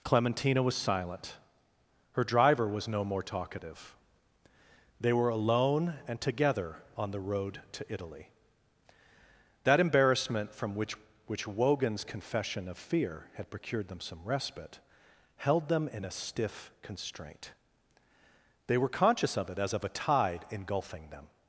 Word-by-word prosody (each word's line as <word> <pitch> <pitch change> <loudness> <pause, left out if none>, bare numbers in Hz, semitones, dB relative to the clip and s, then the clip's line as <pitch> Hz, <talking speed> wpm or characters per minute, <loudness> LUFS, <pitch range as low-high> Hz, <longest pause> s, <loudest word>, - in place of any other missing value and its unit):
Clementina 125 +1 +3
was 125 0 +2
silent; 95 -7 -2 0.8
her 125 - +2
driver 120 +1 +6
was 105 +1 -3
no 105 -2 -1
more 100 -2 -3
talkative. - - -9 1.0
They 120 +1 +3
were 120 0 +4
alone 125 +9 +3
and 120 -1 -5
together 125 - +1 0.2
on 105 -1 -3
the 100 - -5
road 100 0 -4
to - - -8
Italy. - - -10 1.3
That 140 +2 +7
embarrassment 130 -9 +4
from 105 -1 -5
which 105 0 -3 0.4
which 105 +1 -4
Wogan's 120 0 +2
confession 95 -3 -5
of 90 - -10
fear 90 - -2
had - - -10
procured 110 -5 -6
them 90 -3 -12
some 85 -3 -9
respite 135 +4 -4 0.5
held 145 +3 +2
them 160 -2 +2
in 105 -6 -9
a 95 - -7
stiff - - -5
constraint. - - -11 1.1
They 120 - +3
were 135 +2 +3
conscious 195 - +3
of 100 - -1
it 90 0 -9
as 100 -1 -1
of - - -3
a - - -3
tide 85 -1 +1
engulfing 95 -6 -6
them. 75 0 -17
115 Hz, 140 wpm, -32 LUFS, 100-130 Hz, 1.3 s, That